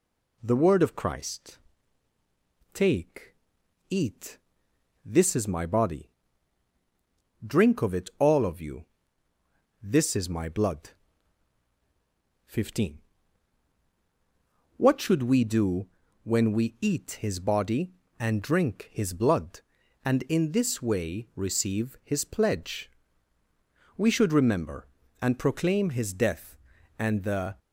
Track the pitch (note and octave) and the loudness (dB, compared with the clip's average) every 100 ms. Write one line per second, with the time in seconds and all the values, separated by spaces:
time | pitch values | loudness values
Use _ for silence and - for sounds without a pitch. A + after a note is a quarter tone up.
0 | _ _ _ _ A2 A#2+ E3+ G3 D3 - | _ _ _ _ -2 4 4 4 2 0
1 | F#2 C2+ - - - - _ _ _ _ | -6 -6 -10 -14 -18 -20 _ _ _ _
2 | _ _ _ _ _ _ _ - G3 G#2 | _ _ _ _ _ _ _ 0 0 0
3 | - - - _ _ _ _ _ _ F#3+ | -4 -20 -20 _ _ _ _ _ _ -2
4 | B2+ - - - _ _ _ _ _ _ | -2 -6 -20 -20 _ _ _ _ _ _
5 | - B2 F#3 B2+ G#2 E2+ E2+ G#2+ G#2+ D2+ | 0 2 2 0 -2 -4 0 0 0 -4
6 | - _ _ _ _ _ _ _ _ _ | -14 _ _ _ _ _ _ _ _ _
7 | _ _ _ _ A2 C#3+ A#3 - G#2+ F2+ | _ _ _ _ -2 4 4 4 0 -2
8 | - _ C#3+ D3+ G2+ E2 D2+ C2 - _ | -6 _ 4 4 2 -4 -10 -12 -16 _
9 | _ _ _ _ _ _ _ _ G2+ C#3 | _ _ _ _ _ _ _ _ 0 2
10 | - G#2 F2 E2 E2 F2+ G#2 D2+ - _ | 2 -2 -4 -6 -4 -2 -2 -2 -14 _
11 | _ _ _ _ _ _ _ _ _ _ | _ _ _ _ _ _ _ _ _ _
12 | _ _ _ _ _ - G#2 - G2+ - | _ _ _ _ _ -6 -4 -2 -4 -6
13 | _ _ _ _ _ _ _ _ _ _ | _ _ _ _ _ _ _ _ _ _
14 | _ _ _ _ _ _ _ - B3 D4 | _ _ _ _ _ _ _ 2 2 2
15 | - E3+ A#2+ C3 A2+ A2 G2 F2+ F#2+ _ | 0 0 4 2 4 2 2 -2 -6 _
16 | _ _ A2 A2+ A2+ G#2+ A2+ _ G#3 E3 | _ _ -2 2 2 2 -2 _ -2 -2
17 | - - G#2+ F2+ F#2+ G#2 G2+ A#2+ F3+ _ | -6 -8 -6 -4 0 0 0 -2 -4 _
18 | _ _ A2+ G#2+ G2+ E3+ D3+ - - - | _ _ -2 -2 0 0 0 -4 -10 -6
19 | G2 F2 A#2+ D#3 D#2+ - _ _ _ _ | -6 0 0 0 -2 -18 _ _ _ _
20 | C3 C3 - D#3+ D#3+ F#3+ A#3+ - A#2+ G2+ | -2 -2 0 0 0 0 -2 -4 -2 -2
21 | E2 F#2+ A#2 - F#2+ - G2 G2+ B2 - | -2 -8 -10 -6 -4 -2 -2 -2 -4 -10
22 | _ C#3+ - - G#3+ F#2 - - - _ | _ -6 -4 0 0 0 -6 -12 -14 _
23 | _ _ _ _ _ _ _ _ _ - | _ _ _ _ _ _ _ _ _ 0
24 | A3 - G3+ D3+ B2+ G2 D2 C#2+ - _ | 0 4 4 6 4 2 -4 -12 -16 _
25 | _ _ B2 B2+ C#3+ - F3 G3+ G3 B2 | _ _ -2 0 -2 0 0 0 0 -2
26 | G#2+ F#2 A2+ E2 - - _ _ _ - | -4 0 0 0 -12 -20 _ _ _ -6
27 | A2 G#2+ G2+ G2 F#2 G2 _ | -2 -2 -2 -2 -4 -8 _